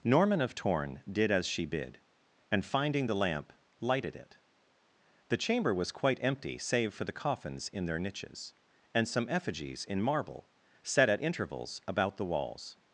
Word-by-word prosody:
Norman 185 - +6
of 125 - 0
Torn 70 -8 -1
did 105 +2 +3
as 95 -4 +4
she 90 -2 0
bid, 75 -5 -5 0.5
and 95 -3 +2
finding 140 0 +1
the 110 -3 +1
lamp, 90 -8 0 0.3
lighted 130 +3 0
it. - - -17 0.9
The - - +3
chamber 230 - +2
was 90 0 -1
quite 135 -2 +1
empty 135 +1 -1
save 115 -5 +1
for - - -5
the - - -5
coffins 70 0 -3
in 95 -3 -3
their 80 -1 -2
niches, 95 +2 -7 0.4
and 115 -1 +4
some 120 +1 0
effigies 75 - -3
in 100 0 -2
marble 115 - -1 0.3
set - - +6
at 105 - +4
intervals 75 - -4
about - - +1
the - - -3
walls. - - -4
105 Hz, 165 wpm, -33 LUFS, 85-130 Hz, 0.9 s, Norman